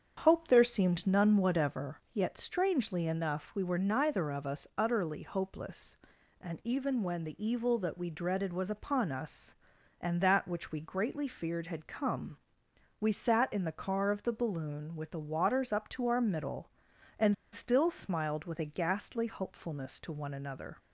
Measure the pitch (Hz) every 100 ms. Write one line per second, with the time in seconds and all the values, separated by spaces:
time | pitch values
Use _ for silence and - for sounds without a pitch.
0 | _ - 311 330 - 240 240 - 180 175
1 | 190 196 208 208 185 165 147 - 143 -
2 | _ 214 185 - - - 381 330 - 180
3 | 165 160 160 151 - 202 180 180 196 220
4 | 302 220 151 139 139 139 - - 185 233
5 | 165 151 151 196 190 - 73 - - -
6 | - _ _ _ 175 170 233 262 269 254
7 | 185 170 160 - 214 240 240 233 185 -
8 | 175 156 175 185 190 175 185 208 - 277
9 | 180 135 156 - - - _ _ _ _
10 | 175 175 180 196 - 175 - 156 160 185
11 | 240 269 285 - 165 170 165 160 - -
12 | 226 156 151 147 _ _ _ _ _ _
13 | 220 208 - 226 254 202 175 - - 196
14 | 202 208 - 220 233 170 156 147 151 165
15 | 156 165 151 156 190 262 262 214 - -
16 | 240 240 233 165 135 127 - _ _ _
17 | - - 208 208 _ - - 247 330 -
18 | - 170 156 151 170 165 151 165 165 202
19 | - 233 233 - - - 170 143 135 -
20 | - 147 143 139 139 131 - - _